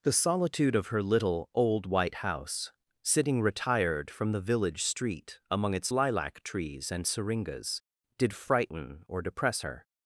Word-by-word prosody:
The 145 - +4
solitude 170 -5 +4
of 100 -3 +2
her 105 -2 0
little 95 -5 +1
old 110 -4 +3
white 95 -2 +1
house, - - -3 0.3
sitting 145 -4 +4
retired 105 - +1
from 110 0 -2
the 105 -2 -1
village 100 -6 0
street - - -2
among 100 0 +1
its 95 - -1
lilac 125 - 0
trees 70 -3 -5
and 90 -1 -4
syringas 110 +3 -2 0.4
did - - +2
frighten 75 +1 -1
or 90 -1 -5
depress - - 0
her. - - -9
105 Hz, 150 wpm, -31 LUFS, 90-120 Hz, 0.4 s, The